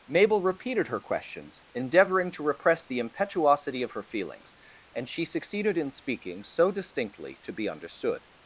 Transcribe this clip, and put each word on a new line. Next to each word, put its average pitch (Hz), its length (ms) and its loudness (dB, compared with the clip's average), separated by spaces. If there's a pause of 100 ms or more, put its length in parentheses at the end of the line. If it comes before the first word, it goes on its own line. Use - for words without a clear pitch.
Mabel 196 340 4
repeated 185 460 0
her 110 120 -4
questions, - 640 -8 (100)
endeavoring 180 580 4
to 160 120 -8
repress 160 420 2
the 123 140 -4
impetuosity 143 840 2
of 113 80 -4
her 104 120 -8
feelings; 82 520 -6 (380)
and 127 140 -4
she - 160 -4
succeeded 202 540 -2
in 147 120 0
speaking 101 540 -6
so 180 280 2
distinctly 104 720 -6
to 104 100 -10
be 104 160 -4
understood. 82 540 -4 (220)